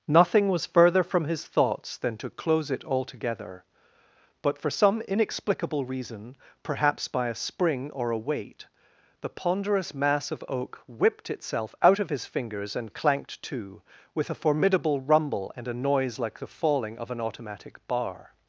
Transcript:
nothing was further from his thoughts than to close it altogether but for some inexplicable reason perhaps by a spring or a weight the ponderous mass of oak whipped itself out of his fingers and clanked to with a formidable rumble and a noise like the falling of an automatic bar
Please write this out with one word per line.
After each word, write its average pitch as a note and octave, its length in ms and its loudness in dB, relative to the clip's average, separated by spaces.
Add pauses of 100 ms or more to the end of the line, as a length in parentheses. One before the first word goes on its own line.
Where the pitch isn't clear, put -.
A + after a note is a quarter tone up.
nothing F3+ 420 6
was F3+ 160 0
further F3 380 6
from E3+ 220 0
his D#3+ 200 -4
thoughts - 520 0
than A2+ 200 -4
to B2 120 -8
close D#3+ 420 0
it B2 120 -4
altogether A#2 800 -4 (760)
but C#3+ 160 2
for D3 140 -2
some G#3 320 2
inexplicable F3+ 800 -2
reason B2 500 -8 (280)
perhaps D3 440 0
by B2+ 200 0
a A#2 80 -2
spring D3 560 -2
or B2 180 -4
a A#2 80 0
weight A2+ 480 -6 (560)
the C3+ 80 -8
ponderous G3 640 -2
mass C#3+ 380 0
of C#3+ 160 -6
oak B2+ 400 -6
whipped C3 420 0
itself - 520 -6
out G3 180 8
of F3+ 80 -4
his C#3 160 -4
fingers G#2 520 -6
and A#2 180 -6
clanked C#3 480 -2
to G2+ 400 -8 (320)
with D3+ 160 -2
a B2+ 100 -6
formidable D3+ 640 2
rumble C3 520 2
and A#2+ 140 -8
a A#2+ 60 -4
noise C3 440 0
like A#2 220 -4
the B2+ 60 -8
falling A#2+ 520 -2
of A2+ 120 -8
an A#2+ 100 -6
automatic A2 680 -8
bar A#2 460 -4 (160)